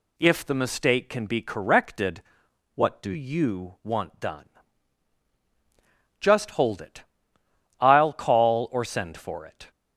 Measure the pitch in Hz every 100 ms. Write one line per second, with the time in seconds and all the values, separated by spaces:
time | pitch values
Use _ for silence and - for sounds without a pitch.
0 | _ _ 165 165 - 135 127 - 143 123
1 | - 127 104 117 - 113 98 208 - -
2 | 95 87 _ _ _ _ _ - 113 -
3 | 202 175 131 160 139 95 92 95 107 110
4 | 87 _ 98 76 - _ _ _ _ _
5 | _ _ _ _ _ _ _ _ _ _
6 | _ _ 196 208 - - 123 95 80 -
7 | _ _ _ _ _ _ _ _ 131 143
8 | 156 - - 117 117 117 123 127 117 120
9 | 85 80 - 80 76 _ - _ _